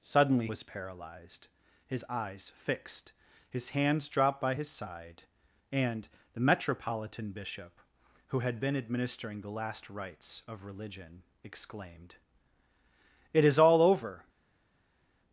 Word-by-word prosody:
Suddenly 135 -5 +4
was 110 -2 -6
paralyzed, 95 -4 -12 0.4
his 130 -2 -5
eyes 100 -6 -6
fixed, - - -5 0.4
his 125 -1 -4
hands 145 +2 +2
dropped 140 0 +3
by 130 0 +1
his 150 +2 -5
side, 85 -1 -10 0.5
and 120 -6 -1 0.3
the - - -7
metropolitan 110 -2 +1
bishop, 90 -4 -10 0.5
who 130 - 0
had 125 -2 -2
been 140 +1 0
administering 120 -3 -4
the 100 +1 -10
last 110 0 -7
rites 100 -2 -10
of 110 -3 -12
religion, 95 -4 -13 0.2
exclaimed, 90 -4 -11 1.2
"It 155 -1 +7
is 150 0 +7
all 165 +1 +10
over. 190 +2 +4
110 Hz, 115 wpm, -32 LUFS, 100-135 Hz, 1.2 s, all